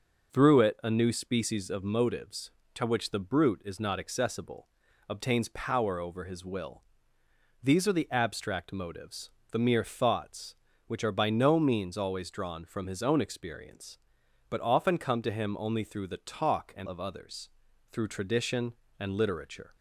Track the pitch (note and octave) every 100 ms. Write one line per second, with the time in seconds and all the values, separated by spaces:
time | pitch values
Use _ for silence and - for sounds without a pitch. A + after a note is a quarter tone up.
0 | _ _ _ C3 D3 C#3+ G#2+ - A2+ A2+
1 | A#2 A2 - A#2+ A2 A2 F#2+ G#2 G2 A2
2 | A#2+ E2+ A#1+ - - _ _ - A#2 A2+
3 | - G#2 F#2 C#3 C#3+ F#2+ G2+ F#2 G#2+ F#2
4 | - - A#2+ - - - _ _ _ _
5 | - G#2+ C3 A#2+ G#2+ - - B2+ G#2+ F2
6 | F2 F2 F#2 F2 F2+ F#2 D2+ - _ _
7 | _ _ _ _ _ _ B2+ E3 G3 E3+
8 | - B2 A#2 - - F2+ - G2 E2+ D#2+
9 | D#2+ - - _ _ A2+ A#2+ A#2 - -
10 | B2 F#2+ - - - - _ _ _ A2+
11 | A2 G2 G#2+ A2 C3+ E3 D3 A2+ F#2 F#2+
12 | G2 F#2+ F2 - F#2 E2 F2 G2+ F#2 F#2
13 | A#2 D#3 G#2 - E2 D2 - - - -
14 | _ _ _ _ _ A2+ A#2 C#3 F#3+ F3
15 | - A#2 A#2 G#2+ G#2 G#2 A2 A2 G2+ G#2
16 | F#2+ F2+ - - D#3 F#2+ - - F#2+ F2
17 | F#2+ F2+ - - - _ _ _ _ -
18 | G#2+ - G2 A#2 - B2 A#2+ - _ _
19 | G2+ G2 G#2+ E2 C#2 - - _